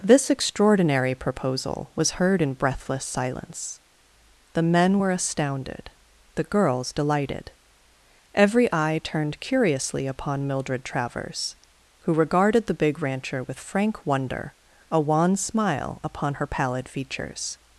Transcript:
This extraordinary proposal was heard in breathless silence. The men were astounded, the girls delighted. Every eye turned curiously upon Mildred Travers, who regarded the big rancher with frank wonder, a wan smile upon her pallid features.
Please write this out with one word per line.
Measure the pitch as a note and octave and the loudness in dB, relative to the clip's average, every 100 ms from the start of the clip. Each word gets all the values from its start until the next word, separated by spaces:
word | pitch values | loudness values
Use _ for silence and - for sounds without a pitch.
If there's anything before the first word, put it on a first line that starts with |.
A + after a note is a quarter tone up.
This | G3 C4+ - | 8 6 6
extraordinary | C#4 - - G#3 G3+ E3 C3+ B2+ | 0 0 2 4 6 4 2 0
proposal | C3 - - C3 C3 - - - | -2 -4 -4 -4 -2 -4 -8 -8
was | - D#3+ | -2 -2
heard | - F#3 F#3+ | 0 0 2
in | D3 | 0
breathless | C3 C#3 - - C3+ | 0 -2 -2 -6 -8
silence. | - - B2+ B2+ - - - - _ _ _ _ _ _ _ | -6 -4 -4 -6 -12 -12 -12 -14 _ _ _ _ _ _ _
The | E3+ | 0
men | E3 F3 F#3 G3+ | 4 4 6 4
were | F#3+ | 2
astounded, | F3+ - - C#3+ C3+ - - - _ _ _ _ - | 0 -2 -2 -4 -4 -8 -12 -16 _ _ _ _ -6
the | |
girls | D3+ G3+ F3 B2+ B2+ | 0 2 2 2 -4
delighted. | - D3 D3 C3+ - - _ _ _ _ _ _ _ _ | -2 0 0 -2 -8 -12 _ _ _ _ _ _ _ _
Every | - G3+ A#3 B3 | 4 4 6 4
eye | E3 D#3 D#3+ | 2 0 0
turned | - D#3+ D3+ D3 | -2 -2 -2 -4
curiously | - C4 G#3 C3+ - C#3 C3+ | -2 2 2 2 -2 -4 -4
upon | C3+ - C#3 C#3 | -6 -6 -4 -2
Mildred | C3+ C3+ B2+ - | -4 -4 -6 -4
Travers, | C#3+ A#2+ - - - - - _ _ _ _ | -4 -4 -6 -10 -8 -10 -10 _ _ _ _
who | - | 0
regarded | D#3 D#3 F3+ G3+ A#3 - | 2 4 4 4 2 0
the | |
big | E3+ D3+ D3+ | 0 0 0
rancher | C#3+ C3 - C3+ | -4 -4 -6 -6
with | B2+ C3 | -6 -10
frank | - G3 G#3+ - - | -6 -2 -2 -2 -2
wonder, | C3+ C3 - - _ _ _ _ | -2 -2 -6 -10 _ _ _ _
a | D#3+ | 0
wan | D3 D#3 F3 G3 | 2 2 4 2
smile | - A3 G#3 C#3+ - - | -2 -2 0 -2 -6 -8
upon | D#3 - D3 C#3+ | -10 -6 -6 -4
her | C#3+ | -6
pallid | - C3 B2+ B2+ | -2 -2 -2 -6
features. | C#3 C3 - - - - - _ | -10 -8 -8 -10 -10 -12 -12 _